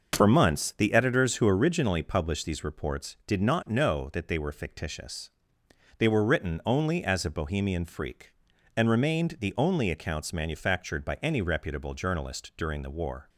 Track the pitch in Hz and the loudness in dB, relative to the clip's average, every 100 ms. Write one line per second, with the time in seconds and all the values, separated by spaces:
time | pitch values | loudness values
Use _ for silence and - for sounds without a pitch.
0 | _ - 104 147 104 73 - - 107 113 | _ 4 6 8 6 2 -4 0 4 4
1 | 127 127 131 - 107 95 151 175 123 85 | 4 2 2 4 4 6 4 2 0 0
2 | 76 98 82 76 - 76 80 - 76 71 | 0 0 0 -4 -4 -6 -8 -6 -6 -6
3 | - - - 98 104 160 - 107 147 76 | -8 -18 -4 0 0 0 -2 0 0 0
4 | 67 87 - 82 73 - - - 80 - | -4 -8 -4 -4 -4 -8 -12 -10 -10 -10
5 | - - - _ _ _ _ _ _ _ | -12 -14 -16 _ _ _ _ _ _ _
6 | 113 107 107 156 90 82 - 135 156 170 | 2 4 2 2 0 -4 0 0 0 -2
7 | 95 95 82 80 76 101 98 90 85 - | -2 -2 -2 -4 -4 -2 0 -2 -4 -6
8 | 67 - - _ _ _ _ - 113 113 | -8 -10 -20 _ _ _ _ 0 2 4
9 | 147 160 165 - 98 - 156 180 104 76 | 2 0 -2 -2 -4 0 0 2 0 -2
10 | - 78 - 82 80 76 101 92 - 78 | -4 -4 -4 -4 -4 -2 -2 -2 -2 -6
11 | 71 73 151 143 87 78 78 69 69 69 | -6 -4 -2 -2 0 -2 -4 -6 -8 -4
12 | 92 87 65 65 - - 80 73 67 76 | -2 -2 -4 -10 -14 -6 -4 -4 -6 -6
13 | 78 64 - | -6 -6 -14